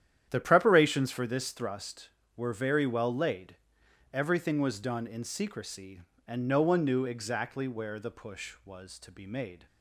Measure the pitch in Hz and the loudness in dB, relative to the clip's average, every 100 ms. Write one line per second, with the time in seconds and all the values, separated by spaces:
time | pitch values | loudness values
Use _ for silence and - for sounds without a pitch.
0 | _ _ _ 127 - 175 220 170 151 143 | _ _ _ -6 6 6 10 8 8 2
1 | 135 - 120 131 - - 113 101 - - | -2 -2 -4 -4 -6 -6 -6 -6 -12 -16
2 | - _ _ - 120 104 131 147 139 117 | -20 _ _ -6 -4 -2 2 2 2 2
3 | 120 123 151 92 90 - _ _ _ _ | 0 0 -2 -2 -10 -20 _ _ _ _
4 | _ 131 147 175 170 151 139 104 123 117 | _ -4 0 0 2 0 0 0 -4 -4
5 | 117 113 117 - 208 117 101 - 95 92 | -6 -8 -8 -6 -6 -6 -10 -12 -14 -18
6 | 87 _ - 120 123 139 160 175 143 127 | -20 _ -8 -4 2 4 4 4 4 2
7 | 131 120 107 117 120 135 131 113 107 107 | 0 -4 -4 -2 -2 -4 -6 -4 -8 -6
8 | 113 - 113 117 - - 98 92 95 - | -10 -10 -14 -12 -14 -14 -18 -16 -16 -18
9 | - 92 98 123 110 87 - _ | -20 -16 -8 -6 -6 -10 -20 _